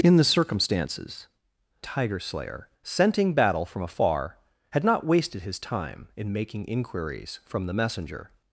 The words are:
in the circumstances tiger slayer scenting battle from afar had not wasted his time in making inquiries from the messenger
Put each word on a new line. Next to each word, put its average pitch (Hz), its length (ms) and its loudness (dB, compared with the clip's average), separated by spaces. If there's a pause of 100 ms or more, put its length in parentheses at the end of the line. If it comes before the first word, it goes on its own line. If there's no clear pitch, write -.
in 175 140 10
the 160 60 8
circumstances - 1040 0 (540)
tiger 107 380 -4
slayer - 480 -10 (160)
scenting 196 500 2
battle 98 320 4
from - 160 -8
afar 82 560 -2 (340)
had 143 120 0
not 220 220 2
wasted 160 380 0
his 92 140 -8
time - 600 -6
in 104 160 -4
making 104 320 -4
inquiries 82 800 -6
from 95 220 -4
the 90 80 -4
messenger 104 560 -4 (220)